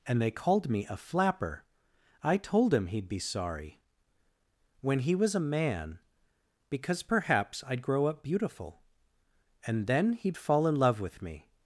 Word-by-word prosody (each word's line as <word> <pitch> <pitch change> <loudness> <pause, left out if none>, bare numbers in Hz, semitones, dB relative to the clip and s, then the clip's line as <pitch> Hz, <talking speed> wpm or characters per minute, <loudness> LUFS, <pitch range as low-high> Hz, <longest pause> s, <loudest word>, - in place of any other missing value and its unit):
And 120 -1 +2
they 115 -1 +1
called 180 - +1
me 105 -3 -1
a 105 - -7
flapper. 185 - -1 0.6
I 185 - +4
told 220 +4 +3
him 95 -5 +3
he'd 95 0 -6
be 100 - -5
sorry. 80 -4 -5 1.0
When 135 0 +1
he 170 +8 +2
was 215 +2 +2
a - - +3
man. 145 - -2 0.7
Because 175 +6 -3
perhaps 215 - +1
I'd 130 -2 -3
grow 135 +2 +1
up 150 0 -2
beautiful. 140 - -4 0.8
And 110 -2 -2
then 190 - +4
he'd 195 -7 -3
fall 150 +1 +3
in 155 - +3
love 125 -5 +4
with 95 -1 -8
me. 80 -5 -13
135 Hz, 160 wpm, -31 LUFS, -, 1.0 s, I